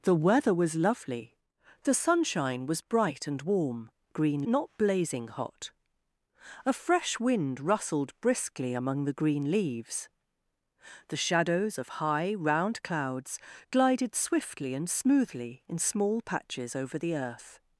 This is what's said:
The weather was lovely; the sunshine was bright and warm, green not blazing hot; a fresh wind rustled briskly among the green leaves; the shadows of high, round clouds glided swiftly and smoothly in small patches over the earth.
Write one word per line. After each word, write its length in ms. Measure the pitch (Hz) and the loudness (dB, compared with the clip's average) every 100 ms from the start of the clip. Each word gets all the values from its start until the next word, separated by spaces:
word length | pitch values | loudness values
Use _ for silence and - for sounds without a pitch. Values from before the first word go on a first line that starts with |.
The 120 | - | 4
weather 380 | 170 165 247 240 | 4 6 6 4
was 200 | 175 170 | 2 2
lovely; 640 | 160 180 240 - 120 113 _ _ _ _ _ | 4 2 2 -6 -8 -10 _ _ _ _ _
the 100 | - | 0
sunshine 720 | 254 - 339 320 175 131 127 | 2 4 4 2 0 0 -2
was 160 | 131 165 | -2 -4
bright 460 | _ 226 196 135 - | _ 0 2 -2 -6
and 120 | 139 | -4
warm, 480 | 151 202 147 117 110 _ _ | 0 0 0 -2 -10 _ _
green 380 | - 156 143 143 | 0 0 2 2
not 240 | 262 - - | 0 0 0
blazing 500 | 208 190 165 127 117 | 2 2 0 -4 -8
hot; 440 | 110 117 _ - _ _ _ _ _ _ _ - - | -6 -8 _ -18 _ _ _ _ _ _ _ -20 -6
a 80 | 269 | -4
fresh 480 | 254 - 359 - - | -2 2 0 0 -2
wind 400 | 240 240 139 123 | 0 2 0 -2
rustled 580 | 147 208 - 151 139 _ | 0 0 0 -2 -2 _
briskly 500 | 226 254 - - 127 | 0 0 -4 -6 -4
among 320 | 123 127 135 | -2 -2 -2
the 80 | 143 | -2
green 380 | 135 156 147 143 | 0 0 0 0
leaves; 580 | 220 170 120 113 - - _ _ _ _ _ _ _ - - - | 0 0 -6 -8 -12 -12 _ _ _ _ _ _ _ -20 -20 -10
the 100 | 156 | -6
shadows 600 | - 170 170 175 214 170 | 2 2 2 2 0 -4
of 220 | 127 - | -8 -4
high, 340 | 156 151 180 | 0 0 0
round 480 | 208 156 151 196 226 | 0 2 2 0 -4
clouds 560 | - 165 135 131 135 - - - - | -4 -2 -2 -4 -8 -14 -14 -20 -2
glided 460 | 254 262 254 254 - | 4 4 2 -2 -4
swiftly 580 | - 330 - - 139 | 0 -2 -2 -8 -6
and 140 | 131 175 | -4 -4
smoothly 760 | - 262 277 240 127 120 123 - | 0 4 4 2 -4 -10 -12 -8
in 100 | 170 | -4
small 440 | - 208 202 220 | -2 0 0 0
patches 520 | - 180 - - 120 | -2 -6 -6 -8 -6
over 240 | 135 131 156 | -6 -4 -4
the 160 | 170 | -2
earth. 460 | 156 127 120 - - _ | -2 -4 -8 -18 -20 _